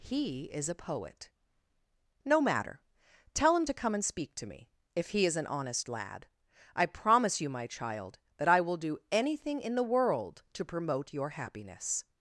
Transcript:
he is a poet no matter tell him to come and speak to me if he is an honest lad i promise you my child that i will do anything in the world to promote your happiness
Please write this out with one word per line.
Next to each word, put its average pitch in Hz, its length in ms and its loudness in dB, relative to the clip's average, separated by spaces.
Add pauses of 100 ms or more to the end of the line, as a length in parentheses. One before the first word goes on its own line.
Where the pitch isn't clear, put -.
he 190 420 -4
is 147 220 -6
a 170 80 -4
poet - 540 -8 (960)
no 302 160 6
matter 147 400 0 (540)
tell 320 200 6
him 339 120 2
to 285 80 -2
come 226 200 0
and 208 120 -2
speak - 320 -6
to 117 100 -10
me 76 220 -16 (260)
if 170 160 -2
he 202 140 4
is 165 100 2
an 156 120 -2
honest 131 420 -4
lad 104 380 -8 (480)
i 175 120 4
promise 220 540 4
you 147 80 -4
my 120 180 -6
child 107 520 -8 (180)
that 147 120 0
i 180 120 8
will 175 160 0
do 156 220 -4 (120)
anything 294 500 0
in 233 160 -4
the 247 80 2
world 226 600 0 (100)
to 196 100 -6
promote 160 500 -4
your 147 180 -4
happiness - 760 -8 (160)